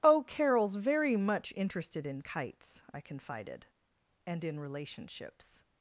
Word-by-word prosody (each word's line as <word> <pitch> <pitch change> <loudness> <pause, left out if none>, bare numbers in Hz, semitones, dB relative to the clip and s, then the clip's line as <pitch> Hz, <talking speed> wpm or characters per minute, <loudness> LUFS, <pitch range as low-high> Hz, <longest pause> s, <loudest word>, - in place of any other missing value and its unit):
"Oh, 310 -1 +11
Carol's 245 -8 +4
very 280 +5 +4
much 205 -2 +1
interested 175 -6 -3
in 135 0 -6
kites!" - - -6
I - - -9
confided. 140 -2 -10 0.6
"And 170 -1 -4
in 160 -2 -3
relationships! 145 0 -8
195 Hz, 125 wpm, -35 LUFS, 150-245 Hz, 0.6 s, Oh